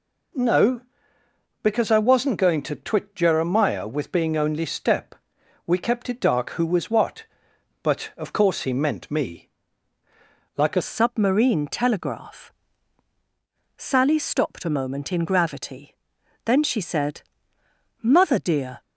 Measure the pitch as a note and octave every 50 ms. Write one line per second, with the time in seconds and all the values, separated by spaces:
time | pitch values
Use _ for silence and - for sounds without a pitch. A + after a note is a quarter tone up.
0 | _ _ _ _ _ _ _ C#4+ A#3+ B3 F3 D3 F3+ B3 B3+ A3+ _ _ _ _
1 | _ _ _ _ _ _ _ _ _ _ _ _ - G#3+ G3+ - A3+ - A3 G#3+
2 | G#3+ A#3 C4 B3 - C#4+ G#3 - F#3+ F3+ E3 D3+ - - D3 - _ - - G3
3 | G#3 _ _ - E3+ E3+ D#3 D#3+ E3 E3+ F#3 A3 G#3+ C#3+ G#2 F#2+ F#2+ A2 B2 D3
4 | C#3+ - - F3 E3 D#3+ D#3 D#3 D3+ D3+ D#3 D3+ E3 - - - _ A#3+ G3 A#2
5 | - _ - _ _ _ _ _ _ _ _ _ _ - F3 F#3 - - A#3 A#3
6 | - - A#3+ - - D#3+ B2+ B2 B2 - - - E3 D#3+ F3 F3 - - A3 A3+
7 | E3 - - - - _ _ _ _ _ _ _ _ _ _ _ _ D#3 C#3 -
8 | - - - - D#3+ - - - G#3+ G3 - - - C3+ B2 C3 D3+ D3 A2+ -
9 | - _ D3 D#3 C3 F2 E2+ - _ _ _ _ _ _ _ _ _ _ _ _
10 | _ _ _ _ _ _ _ _ _ _ _ - D3 D#3 - F3+ - - - -
11 | A3+ A#3+ _ - G3+ G3 F#3+ G3+ B3 C4 G#3+ D3+ D3 - - - A#3 B3+ A3+ E3+
12 | - D3 A#2 - - - - - - - _ _ _ _ _ _ _ _ _ _
13 | _ _ _ _ _ _ _ _ _ _ _ _ _ _ _ _ - - - C4
14 | C4 C4+ D#4 D4+ - - - - A3 - - - - E3+ D3+ C#3 C3+ C3 C3+ C#3
15 | C#3 - F#3 E3+ E3+ D#3+ F#3 F#3 E3+ D#3+ - B2 - - C3+ B2 C#3+ _ _ _
16 | _ _ _ _ _ _ _ _ _ - B3 D4 D4+ - - G#3+ F3 - - D#3
17 | C#3+ D3 D3+ - _ _ _ _ _ _ _ _ _ _ _ _ _ _ _ _
18 | - A3 C4+ F4 F#4+ - C4+ F3+ - F#3 D#3+ C#3+ C3 B2+ B2+ - _ _ _